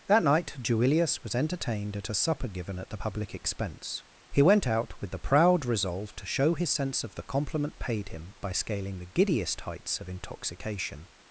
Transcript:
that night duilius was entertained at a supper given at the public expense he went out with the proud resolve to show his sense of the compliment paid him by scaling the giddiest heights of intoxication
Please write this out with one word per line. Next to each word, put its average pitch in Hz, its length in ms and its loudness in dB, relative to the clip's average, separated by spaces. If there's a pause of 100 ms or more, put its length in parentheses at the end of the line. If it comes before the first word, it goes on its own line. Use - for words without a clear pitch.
that 208 160 6
night 147 380 2
duilius 127 640 2
was 117 120 -4
entertained 117 600 0
at 101 140 -6
a - 40 -4
supper - 340 0
given 92 320 -6
at 95 100 -8
the 104 80 -6
public 104 380 -4
expense - 720 -6 (280)
he 139 120 6
went 190 240 6
out 113 340 0
with 92 80 -4
the - 80 -6
proud 160 480 4
resolve 101 520 -2
to - 100 -12
show 147 260 2
his 151 160 0
sense 135 340 -2
of - 120 -10
the - 80 -8
compliment 147 560 -2
paid 107 300 -2
him 85 300 -8
by 95 140 -4
scaling 98 460 -4
the 90 120 -10
giddiest 165 500 2
heights - 380 -6
of 90 100 -8
intoxication 92 1000 -8 (220)